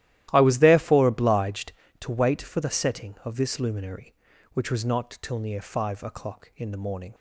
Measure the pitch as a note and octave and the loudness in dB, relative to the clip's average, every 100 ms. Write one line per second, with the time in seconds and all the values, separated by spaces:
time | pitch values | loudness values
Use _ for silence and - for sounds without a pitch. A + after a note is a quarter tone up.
0 | _ _ - C#3 C3+ B2 D#3 E3 - D3 | _ _ 0 4 4 6 8 6 6 4
1 | B2+ A2+ A#2 G#2 G2 G2+ - _ _ _ | 4 2 2 2 0 -8 -14 _ _ _
2 | - A#2 B2+ C#3+ - E3+ D3 - C#3 - | -8 0 0 0 -6 -6 -4 -2 -4 -4
3 | G2+ G2+ B2 A#2+ C3 - B2 G#2 F#2+ F#2+ | -14 -14 -12 -4 -4 -2 -4 -4 -8 -12
4 | - _ _ _ _ - - A#2+ A#2+ A#2+ | -16 _ _ _ _ -6 -4 -4 0 -2
5 | B2 - - A#2+ A2 G2+ - B2 G#2+ G2+ | -4 -16 -8 -6 -6 -8 -6 -4 -4 -6
6 | A2 - G#2 - - _ A2+ G2+ G2+ F#2+ | -10 -10 -12 -12 -20 _ -10 -8 -8 -8
7 | F#2 - | -12 -18